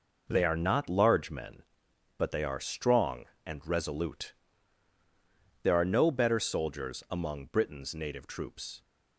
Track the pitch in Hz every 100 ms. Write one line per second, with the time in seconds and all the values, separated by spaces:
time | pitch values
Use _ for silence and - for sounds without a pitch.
0 | _ _ - 104 87 82 87 127 - 92
1 | 110 92 - 69 53 - _ _ _ _
2 | _ _ 87 76 73 67 - - 120 123
3 | 78 62 55 _ - 76 76 85 78 73
4 | 82 67 - _ _ _ _ _ _ _
5 | _ _ _ _ _ _ 95 87 90 107
6 | 160 127 120 113 - 87 80 69 65 62
7 | - 90 82 71 67 110 - 73 67 80
8 | 78 69 - - 67 - - - _ _
9 | _